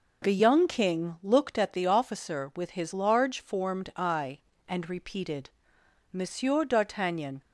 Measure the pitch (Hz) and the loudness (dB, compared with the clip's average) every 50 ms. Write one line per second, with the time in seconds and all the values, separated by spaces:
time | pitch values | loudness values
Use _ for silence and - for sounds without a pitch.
0 | _ _ _ _ - 196 202 190 214 226 269 320 359 339 - - 214 185 170 165 | _ _ _ _ 0 0 4 6 6 6 8 6 4 4 2 2 2 2 2 0
1 | 165 170 165 165 - 196 226 277 285 - - 226 202 - - 185 180 180 190 226 | -2 -4 -6 -8 0 4 4 4 4 2 -2 -2 -2 0 0 -2 2 4 4 2
2 | - - 220 - - - 165 143 135 139 _ 180 175 - - 185 165 160 - 190 | 2 0 -8 -10 -8 -6 -6 -6 -6 -6 _ -8 -8 -6 -4 -6 -6 -4 -4 -2
3 | 190 208 220 240 262 269 254 - - - - 190 185 190 185 190 185 - - - | 2 4 4 4 2 0 -2 -10 -8 -6 -4 -2 -2 -2 -4 -4 -6 -8 -6 -4
4 | 180 175 165 156 143 131 139 - _ _ _ _ _ - 180 180 170 160 180 175 | -2 -2 0 -2 -4 -6 -10 -14 _ _ _ _ _ -6 -6 -6 -4 -6 -8 -10
5 | _ - - 196 180 170 151 139 139 - _ _ _ _ _ _ _ _ _ _ | _ -8 -6 -6 -4 -4 -6 -6 -8 -12 _ _ _ _ _ _ _ _ _ _
6 | _ _ - 185 185 - - - 254 262 277 302 320 262 247 220 208 196 - 214 | _ _ -8 -6 -6 -6 -6 -4 -2 0 0 0 0 2 2 2 2 0 -4 -4
7 | 190 175 170 165 147 139 135 139 _ _ | -4 -2 -2 -4 -6 -8 -10 -12 _ _